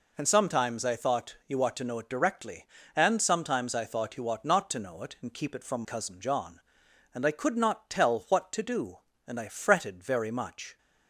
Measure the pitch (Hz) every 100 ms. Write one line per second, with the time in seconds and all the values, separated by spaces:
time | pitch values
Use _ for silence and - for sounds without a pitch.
0 | _ - 147 208 190 147 123 117 123 117
1 | 131 120 - - _ 131 127 - 123 117
2 | - 127 175 - 110 85 _ - - -
3 | 180 226 - 170 156 131 123 120 110 117
4 | 110 - 117 110 143 185 190 131 95 85
5 | 135 - 123 - 143 127 - 123 110 117
6 | - 92 110 139 85 78 _ _ _ _
7 | _ 127 143 151 302 233 226 - _ 196
8 | 139 117 - 185 - - 214 240 104 90
9 | _ _ - 120 104 - - 185 107 90
10 | 92 127 110 120 101 - - - _ _